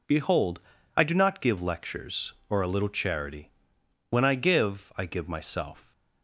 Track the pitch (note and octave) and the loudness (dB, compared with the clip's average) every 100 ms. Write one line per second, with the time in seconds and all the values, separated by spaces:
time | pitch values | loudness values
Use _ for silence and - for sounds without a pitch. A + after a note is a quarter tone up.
0 | _ D3 C#3+ E3+ F#2+ F2 _ _ _ - | _ 0 4 2 2 -2 _ _ _ -2
1 | D#3 F3 G3 G3 B2+ F#2+ F2+ E2+ - - | 2 4 2 2 0 0 -2 -4 -8 -10
2 | B1 - - - _ G2+ F2+ G2 G#2 - | -8 -8 -8 -14 _ 0 0 0 0 -2
3 | G2 D#2 D2 D2 - _ _ _ _ _ | -2 -2 -4 -10 -16 _ _ _ _ _
4 | _ A#2+ C3+ C3 E3 E3+ G#2 G2+ - - | _ 2 4 2 2 4 2 -2 -10 -8
5 | F#2 F#2 E2 D#2+ - F2 D2 - - _ | -4 -4 -4 -6 -4 -6 -6 -10 -20 _
6 | _ _ | _ _